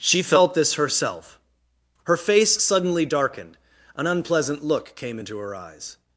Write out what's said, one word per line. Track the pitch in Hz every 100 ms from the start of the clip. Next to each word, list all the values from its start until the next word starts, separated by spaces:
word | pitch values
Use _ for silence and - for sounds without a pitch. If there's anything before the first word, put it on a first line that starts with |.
She | - 180
felt | 175 180 180
this | 170 147
herself. | - 147 - 127 87 - - _ _ _ _ _ _
Her | - 170
face | - 208 214 -
suddenly | - 190 180 170
darkened, | 156 151 135 - 82 - _ _ _
an | - 160
unpleasant | 180 160 165 139 147
look | 151 139 -
came | - 123 113
into | 101 107
her | 101 98
eyes. | 85 76 - - _